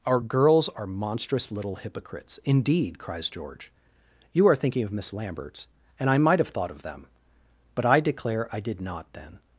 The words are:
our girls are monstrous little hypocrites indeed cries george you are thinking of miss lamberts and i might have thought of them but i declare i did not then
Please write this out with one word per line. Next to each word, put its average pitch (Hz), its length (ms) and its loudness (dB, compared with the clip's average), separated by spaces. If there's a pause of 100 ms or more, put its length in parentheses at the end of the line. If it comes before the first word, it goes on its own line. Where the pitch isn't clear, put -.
our 127 140 2
girls 139 520 4
are 107 160 -10
monstrous 104 640 -2
little 101 240 -6
hypocrites - 680 -12
indeed 135 540 2
cries 82 300 -8
george 71 440 -12 (600)
you 190 160 6
are 156 80 8
thinking 131 260 0
of 101 100 -4
miss 104 200 -4
lamberts 90 540 -10 (320)
and 131 100 0
i 135 80 4
might 156 220 6
have 165 100 2
thought 92 220 -4
of 71 120 -14
them 69 240 -12 (680)
but 120 100 -2
i 127 160 6
declare 113 540 -2
i 107 60 -4
did 104 200 -6
not 90 320 -8
then 80 280 -18 (180)